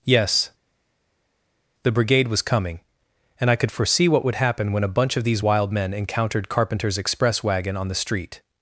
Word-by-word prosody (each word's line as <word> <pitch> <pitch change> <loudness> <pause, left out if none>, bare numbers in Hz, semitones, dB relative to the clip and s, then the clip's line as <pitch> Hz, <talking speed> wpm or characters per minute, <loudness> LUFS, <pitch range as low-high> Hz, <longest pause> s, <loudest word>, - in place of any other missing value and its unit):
Yes, 120 -6 +4 1.3
the 125 - +2
Brigade 120 +3 +3
was 105 -4 +1
coming; 90 -8 -2 0.6
and 125 - +3
I 120 - +5
could 120 -2 -2
foresee 125 +10 +3
what 155 - +3
would 125 -4 -1
happen 120 -5 -1
when 105 0 -1
a 95 -2 -3
bunch 130 +2 +1
of 120 - -3
these 110 -3 0
wild 105 -1 +1
men 95 -3 -2
encountered 105 +1 -3
Carpenter's 110 -3 -1
express 115 +3 0
wagon 95 -2 -2
on 95 0 -5
the 95 - -6
street! 95 0 -4
110 Hz, 180 wpm, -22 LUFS, 100-120 Hz, 1.3 s, I